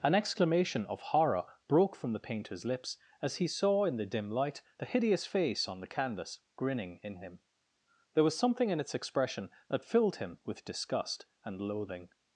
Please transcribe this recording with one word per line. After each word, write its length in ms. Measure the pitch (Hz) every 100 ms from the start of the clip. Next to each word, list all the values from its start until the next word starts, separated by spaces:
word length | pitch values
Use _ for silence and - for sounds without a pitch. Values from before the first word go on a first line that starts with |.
An 120 | 143
exclamation 680 | 190 214 - 170 170 180 120 92
of 140 | 98
horror 420 | - 151 156 92 - - -
broke 280 | 147 190
from 180 | - 127
the 60 | 107
painter's 460 | - 113 95 92
lips 320 | 110 127 - - _ _
as 140 | 143
he 120 | - 170
saw 380 | - 202 202
in 120 | 196 120
the 80 |
dim 260 | 98 113 104
light 320 | 113 143 - _ -
the 80 |
hideous 420 | - 247 226 185 -
face 420 | 196 156 104 -
on 120 | 92
the 80 | 92
canvas 520 | - 135 95 85 - _ -
grinning 440 | 131 127 90 87
in 140 | 107 90
him. 220 | 95 87 _ _ _ _ _ _ _
There 100 | -
was 120 | 156 -
something 340 | 247 240 233
in 100 | 165
its 140 | 143
expression 540 | 131 - - 127 - 95 - _
that 140 | 135
filled 320 | - 233 214 -
him 220 | 92 -
with 200 | - 101
disgust 600 | - - - 120 - - - _
and 160 | - 95
loathing. 480 | 101 104 98 90 90 _ _